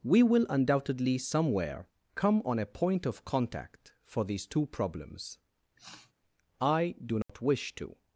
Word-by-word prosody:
We 225 Hz, +6 st, +7 dB
will 235 Hz, 0 st, +5 dB
undoubtedly 135 Hz, -2 st, +2 dB
somewhere 130 Hz, -, -1 dB, 0.3 s
come 210 Hz, +2 st, +3 dB
on 125 Hz, -, -1 dB
a 105 Hz, -, -1 dB
point 175 Hz, -, -1 dB
of -, -, -4 dB
contact 130 Hz, -4 st, -4 dB
for 110 Hz, -, -3 dB
these 100 Hz, -1 st, -5 dB
two 150 Hz, -1 st, 0 dB
problems. -, -, -7 dB, 1.2 s
I 160 Hz, +6 st, +2 dB
do 115 Hz, -1 st, -3 dB
not 110 Hz, +1 st, -7 dB
wish 135 Hz, 0 st, 0 dB
to -, -, -12 dB
140 Hz, 140 wpm, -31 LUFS, 120-170 Hz, 1.2 s, We